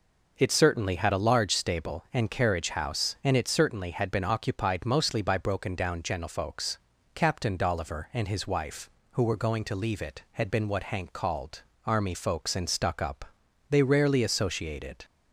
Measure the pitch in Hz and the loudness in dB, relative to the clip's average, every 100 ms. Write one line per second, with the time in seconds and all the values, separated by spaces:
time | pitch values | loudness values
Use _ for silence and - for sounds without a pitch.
0 | _ _ _ - 131 - 156 117 98 87 | _ _ _ 0 2 6 6 6 -2 2
1 | 107 95 110 123 101 - - 85 82 73 | 2 4 4 4 2 0 0 -2 -4 -8
2 | _ 127 110 - 120 87 - 85 73 73 | _ -2 -2 2 2 2 -2 -4 -4 -2
3 | - - 139 131 - - 156 107 90 - | -4 -2 2 2 2 2 2 0 -8 -4
4 | 98 101 92 110 - - 98 92 - 139 | -2 0 0 -2 -2 -2 -2 0 0 0
5 | 156 117 98 95 - 98 - 90 90 87 | 0 0 0 0 0 -2 -4 -2 -2 -2
6 | 80 90 80 - 76 - - - _ _ | -4 -4 -4 -6 -6 -6 -8 -8 _ _
7 | _ - 160 - 113 90 90 85 80 76 | _ 0 0 2 -4 0 0 0 -4 -8
8 | - 123 98 104 - 90 76 - - _ | -6 -4 -2 -4 -2 -4 -4 -10 -16 _
9 | _ - 113 107 113 113 107 95 113 101 | _ 0 2 2 0 0 -2 -2 -2 -2
10 | 76 - - - 107 113 107 98 - 101 | -6 -10 -12 -4 0 0 2 -2 -2 -6
11 | 85 - 92 80 67 - _ _ - 110 | -6 -4 -2 -2 -6 -14 _ _ 0 2
12 | 98 85 104 82 - 95 85 - 90 - | 0 -2 -2 -2 -2 -2 -2 0 0 0
13 | 78 - - _ _ _ _ 143 131 143 | -6 -6 -14 _ _ _ _ 4 6 4
14 | 143 139 107 - 98 - 80 71 65 - | 6 4 2 2 0 -2 -6 -8 -10 -14
15 | - _ _ | -20 _ _